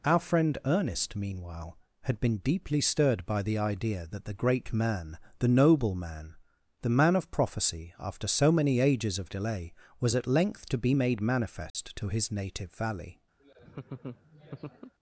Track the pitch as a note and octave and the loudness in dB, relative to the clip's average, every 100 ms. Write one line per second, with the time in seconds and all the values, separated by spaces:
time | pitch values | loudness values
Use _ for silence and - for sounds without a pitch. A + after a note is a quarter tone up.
0 | C#3+ E3+ - E3+ D#3+ C#3 C3 F3+ D3+ E2+ | 2 0 2 2 2 0 0 0 0 -4
1 | - G2+ G2+ F#2 E2+ E2+ E2 - _ _ | -6 -4 -6 -6 -10 -10 -10 -14 _ _
2 | - A2+ B2 G#2+ C3 F3+ - D3 - - | -4 0 0 0 0 -2 0 0 0 2
3 | C#3+ G#2+ - G#2+ G2+ G#2+ G#2+ G2 A2+ F#2+ | 2 2 -2 -2 0 0 -2 -2 -2 -4
4 | E2 G2+ - G2+ B2 B2+ - A2 A2+ G2+ | -6 -10 -10 -2 0 0 -2 0 0 -2
5 | D#2+ D#2+ - - B2 B2 D3 D#3 A#2 F2+ | -6 -14 -18 0 4 6 6 6 2 -2
6 | E2+ D#2 D#2 - - _ _ _ A#2 A#2+ | -6 -10 -14 -18 -20 _ _ _ 2 4
7 | D#3+ F#3 - - B2 - - E2+ E2 - | 6 4 0 0 0 0 -4 -6 -14 -10
8 | G2 - G#2+ - C#3+ E3 D3 B2 C3+ B2+ | -10 -6 -4 2 4 4 4 4 4 2
9 | A2 F#2 F2 G2 A2 G#2 E2+ - - - | -2 -4 -6 -6 -4 -4 -8 -14 -20 -2
10 | B2 B2 B2 C#3 G3+ - - B2+ A#2+ C#3 | 0 0 2 2 2 -4 -6 -2 2 2
11 | B2+ A#2 G#2+ B2+ A2 - D#2+ - - - | 2 0 0 0 -2 -6 -10 -10 -12 -8
12 | G2+ A2 - G2+ F#2+ - F#2+ - A2+ G2 | -4 -4 -2 -4 -6 -8 -12 -6 -6 -6
13 | D#2+ - _ _ _ - - - - C3 | -10 -18 _ _ _ -20 -18 -16 -14 -12
14 | C3+ A#2+ _ - - D3 D3 - C4 _ | -12 -14 _ -20 -18 -14 -16 -16 -20 _